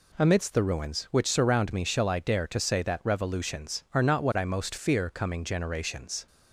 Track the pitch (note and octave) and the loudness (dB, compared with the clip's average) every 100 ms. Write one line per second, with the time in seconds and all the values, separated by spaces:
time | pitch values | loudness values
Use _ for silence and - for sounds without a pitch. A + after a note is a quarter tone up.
0 | _ - D#3+ G3 - - G2 E2 D2+ D2+ | _ 2 4 4 4 0 2 0 -2 -6
1 | - C3 - - B2 A#2+ G2+ G2 F2 - | 0 0 2 2 4 4 2 -2 -2 0
2 | G2+ F2+ G2+ G#2 E2 G#2 - F#2+ F2 E2+ | 0 0 0 0 0 -2 0 0 0 -2
3 | A2+ G2+ F#2+ F2+ - D2+ D2+ - _ C3+ | -2 0 0 -2 -4 -6 -8 -10 _ 2
4 | B2+ D3+ C3+ G#2 F#2 F#2+ - - - B2 | 2 2 2 0 0 -2 -4 -4 0 0
5 | F2 - F#2+ E2+ E2+ F2+ E2 E2 E2 - | 0 -4 -4 -4 -4 -4 -2 -4 -6 -8
6 | B1 - - _ _ | -10 -10 -10 _ _